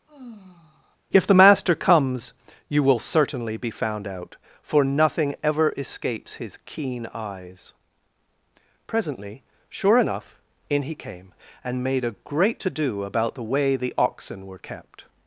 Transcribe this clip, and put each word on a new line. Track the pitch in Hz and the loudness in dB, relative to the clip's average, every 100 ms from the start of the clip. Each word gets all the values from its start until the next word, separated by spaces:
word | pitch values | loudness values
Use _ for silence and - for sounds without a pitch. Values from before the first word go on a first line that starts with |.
| _ 294 247 214 185 170 160 _ _ _ _ | _ -18 -16 -16 -18 -20 -20 _ _ _ _
If | 190 - | 2 6
the | |
master | 185 190 196 - 160 | 8 8 6 2 0
comes, | - 170 135 127 - _ - - _ | 4 4 4 -4 -8 _ -20 -20 _
you | 147 | 2
will | 135 120 | 4 2
certainly | - 160 143 127 117 110 | 2 2 2 -2 -6 -4
be | 117 | -6
found | - 113 107 101 | -4 -4 -4 -6
out, | 92 90 - _ _ | -8 -10 -16 _ _
for | - 151 | 0 2
nothing | 139 139 156 - 143 - | 4 4 2 2 -2 0
ever | 151 151 156 - | -2 2 0 0
escapes | 135 - 135 113 - - | -8 -6 -4 -6 -10 -10
his | 113 - - | -10 -10 -14
keen | - 135 123 113 | -8 -6 -6 -8
eyes." | 117 110 95 92 92 - _ _ _ _ _ _ _ _ _ _ _ - | -8 -8 -8 -12 -16 -20 _ _ _ _ _ _ _ _ _ _ _ -2
Presently, | 226 165 123 101 110 _ _ _ | -2 -2 -6 -10 -12 _ _ _
sure | - 196 240 | -2 4 4
enough, | 156 101 - _ _ _ _ | 4 -2 -6 _ _ _ _
in | 147 | -2
he | 139 | -2
came, | 156 120 90 95 _ - - | -8 -10 -12 -16 _ -20 -10
and | 123 127 | -6 -2
made | 127 135 | 0 0
a | 120 110 | -2 -6
great | - 143 202 - | -6 0 0 0
to | 175 | -6
do | 139 147 101 | -2 -2 -2
about | 98 113 113 - | -2 -2 -2 -4
the | |
way | 110 135 139 131 | -2 0 2 0
the | 127 - | -2 0
Oxen | 127 - - 98 95 | 0 -2 -12 -10 -10
were | 95 | -14
kept. | - 104 - - - _ | -12 -14 -14 -20 -20 _